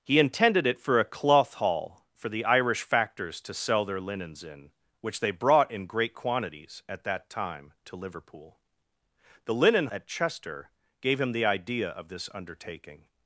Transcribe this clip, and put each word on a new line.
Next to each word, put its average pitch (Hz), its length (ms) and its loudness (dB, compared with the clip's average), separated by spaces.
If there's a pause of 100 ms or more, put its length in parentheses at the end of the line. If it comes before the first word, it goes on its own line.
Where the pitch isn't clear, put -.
He 143 160 4
intended 180 460 4
it 123 140 2
for 123 200 4
a 107 60 4
Cloth 143 500 4
Hall 82 580 -4
for - 160 -10
the 110 160 -6
Irish 123 360 4
factors 107 600 -2
to 101 120 -12
sell 107 320 0
their 95 160 -6
linens 92 420 -8
in, 73 280 -16 (300)
which 110 180 -6
they 104 120 0
brought 131 400 4
in 98 140 -6
great 113 280 -2
quantities 98 760 -6
at 95 140 -10
that 95 260 -6
time 80 440 -8 (120)
to - 100 -14
Liverpool. 85 640 -14 (840)
The 117 80 -2
Linen 170 380 4
At 101 160 -10
Chester - 640 -6 (300)
gave 131 180 0
him 127 120 0
the 113 140 0
idea 101 440 0
of 82 200 -12
this 90 240 -12
undertaking. 82 760 -14 (180)